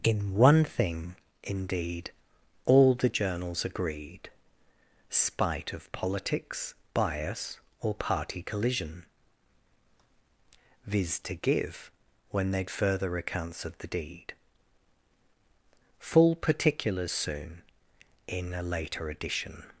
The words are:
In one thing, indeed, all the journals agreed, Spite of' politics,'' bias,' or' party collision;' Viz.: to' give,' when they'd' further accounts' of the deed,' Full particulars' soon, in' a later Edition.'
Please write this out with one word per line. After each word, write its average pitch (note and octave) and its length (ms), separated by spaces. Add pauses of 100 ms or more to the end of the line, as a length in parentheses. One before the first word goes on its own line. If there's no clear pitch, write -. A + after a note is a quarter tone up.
In G2+ 300
one C#3+ 320
thing, E2+ 500 (280)
indeed, F2+ 680 (540)
all C3 300
the B2 140
journals F2+ 540
agreed, D#2+ 680 (800)
Spite - 640
of' - 180
politics,'' - 840 (220)
bias,' D#2+ 640 (220)
or' G#2+ 120
party - 480
collision;' G2+ 640 (1800)
Viz.: G2 340
to' - 140
give,' - 560 (400)
when F#2+ 200
they'd' F#2+ 200
further F#2+ 480
accounts' E2+ 480
of D#2+ 120
the - 100
deed,' E2+ 480 (1600)
Full E3 380
particulars' G2+ 760
soon, D#2 520 (640)
in' F2+ 260
a F2+ 100
later E2 460
Edition.' - 560 (160)